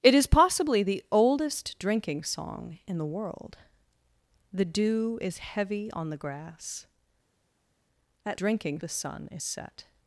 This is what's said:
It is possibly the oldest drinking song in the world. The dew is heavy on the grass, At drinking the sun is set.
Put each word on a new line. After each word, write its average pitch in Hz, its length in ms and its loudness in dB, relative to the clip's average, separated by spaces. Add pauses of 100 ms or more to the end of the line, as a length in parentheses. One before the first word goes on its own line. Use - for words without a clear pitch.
It 254 120 10
is 277 100 6
possibly 302 560 6
the 196 300 -2
oldest 269 640 2
drinking 185 460 -2
song 165 640 -8
in 180 100 -4
the 156 80 -2
world. 175 520 -8 (920)
The 190 140 0
dew 220 560 0
is 180 160 -4
heavy 208 560 -4
on 160 160 -6
the 151 80 -6
grass, 151 720 -12 (1400)
At - 160 -6
drinking 180 460 -2
the 165 100 -10
sun - 440 -8
is 143 120 -12
set. - 440 -10 (220)